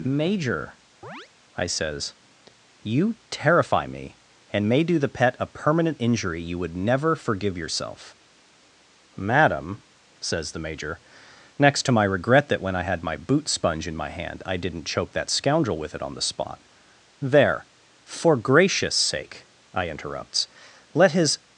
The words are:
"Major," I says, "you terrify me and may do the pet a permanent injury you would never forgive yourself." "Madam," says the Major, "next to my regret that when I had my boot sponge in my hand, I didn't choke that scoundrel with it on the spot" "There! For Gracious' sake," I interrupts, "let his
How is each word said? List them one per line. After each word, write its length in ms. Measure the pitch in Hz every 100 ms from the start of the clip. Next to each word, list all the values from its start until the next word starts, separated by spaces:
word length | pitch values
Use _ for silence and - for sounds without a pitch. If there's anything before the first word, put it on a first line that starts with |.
"Major," 720 | 85 143 160 208 131 82 58 - _ _ - - - _ _ -
I 100 | 90
says, 480 | - 80 71 - - _ _ - _ _ _
"you 340 | 107 123 214 226 _
terrify 560 | - 135 170 - 90 69
me 320 | 65 67 - _ _ _
and 180 | 101 104
may 160 | 127
do 140 | 165 165
the 100 | 139
pet 280 | - 127 -
a 60 | -
permanent 500 | - 151 165 165 143
injury 420 | 117 113 95 82
you 160 | 85 87
would 180 | 87 87
never 400 | 101 131 160 160
forgive 420 | - 98 101 87
yourself." 560 | 76 - 57 - - - _ _ _ _ _ _ _ _ _ -
"Madam," 680 | 98 131 147 76 76 113 _ _ _ _
says 320 | - 87 78
the 80 | 82
Major, 400 | 80 78 76 - _ - - - - -
"next 260 | 143 139
to 80 | -
my 120 | 117
regret 460 | 101 95 87 135 143
that 120 | 110
when 140 | 95 92
I 60 |
had 200 | 90 87
my 140 | 80 78
boot 320 | 85 147 -
sponge 400 | - 92 80 82
in 80 | 80
my 140 | 73
hand, 320 | 85 78 76
I 120 | - 92
didn't 260 | 90 85
choke 280 | 71 - -
that 180 | - 73
scoundrel 480 | - 135 156 120 78
with 160 | 76
it 80 | 76
on 120 | 69
the 80 | 67
spot" 380 | - - - - _ _ _ _ _ _
"There! 440 | 135 143 107 67 - _ _ _
For 320 | - - 170 139
Gracious' 600 | 117 143 190 - 85 -
sake," 520 | - 76 - - - _ _
I 140 | - 87
interrupts, 600 | 73 73 69 - - - - - - _
"let 180 | 147 185
his 260 | 175 151 - _